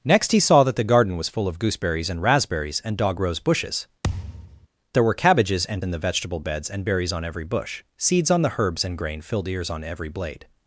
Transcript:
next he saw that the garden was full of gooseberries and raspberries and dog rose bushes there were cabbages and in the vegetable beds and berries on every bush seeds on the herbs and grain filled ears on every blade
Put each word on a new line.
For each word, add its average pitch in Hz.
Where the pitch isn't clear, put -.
next 175
he 220
saw 151
that 127
the 120
garden 110
was 82
full 101
of 85
gooseberries 85
and 85
raspberries 85
and 110
dog 98
rose 87
bushes -
there 123
were 110
cabbages 104
and 95
in 92
the 85
vegetable 87
beds 76
and 98
berries 90
on 85
every 82
bush -
seeds 180
on 175
the 143
herbs 92
and 90
grain 78
filled 95
ears 92
on 78
every 82
blade 85